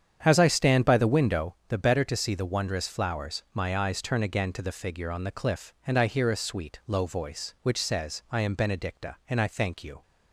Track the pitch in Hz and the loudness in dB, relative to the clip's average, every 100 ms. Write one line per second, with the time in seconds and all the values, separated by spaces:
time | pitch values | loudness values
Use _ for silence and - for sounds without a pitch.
0 | _ _ 160 156 165 - 143 131 123 123 | _ _ 4 8 6 6 6 6 6 6
1 | 113 151 127 85 82 - _ 107 117 131 | 6 4 4 2 -2 -8 _ 0 2 2
2 | 139 120 - 95 92 98 98 95 - - | 2 -2 -2 -2 -2 -2 -2 -4 -4 -4
3 | 92 80 71 - _ 107 92 95 98 92 | -4 -4 -8 -10 _ -4 -2 0 -2 -4
4 | - 127 104 101 95 - 92 - 95 85 | -2 -2 0 -2 -2 -4 -8 -6 -8 -6
5 | 85 87 95 - 127 95 - _ - 127 | -6 -4 -6 -4 -4 -4 -8 _ -2 0
6 | 117 135 120 107 - 101 78 - - 98 | 2 0 0 0 -4 -8 -10 -14 -4 -2
7 | 90 92 73 - - _ 127 120 - 95 | -2 -4 -8 -10 -14 _ -4 -2 -2 -4
8 | 78 - _ 117 107 95 104 92 90 _ | -4 -10 _ -2 -2 0 -2 -2 -6 _
9 | - - _ 120 104 - 101 82 80 69 | -14 -14 _ -2 -2 -2 -4 -4 -14 -16
10 | _ _ _ | _ _ _